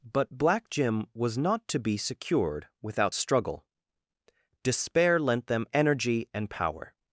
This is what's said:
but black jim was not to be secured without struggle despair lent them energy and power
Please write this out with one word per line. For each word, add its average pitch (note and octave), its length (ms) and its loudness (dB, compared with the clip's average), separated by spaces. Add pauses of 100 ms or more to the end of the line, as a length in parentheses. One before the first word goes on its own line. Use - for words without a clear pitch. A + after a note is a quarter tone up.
but C3+ 260 -2
black D#3+ 400 0
jim A2+ 440 0
was A#2 240 -2
not F#3+ 320 -2
to D3+ 100 -2
be G#2+ 180 0
secured F#2 680 -2 (140)
without G#2 340 -2
struggle G2 520 -2 (960)
despair E3+ 560 2
lent B2 280 0
them A2+ 260 0
energy B2 600 2
and G#2+ 160 -4
power - 460 -6 (180)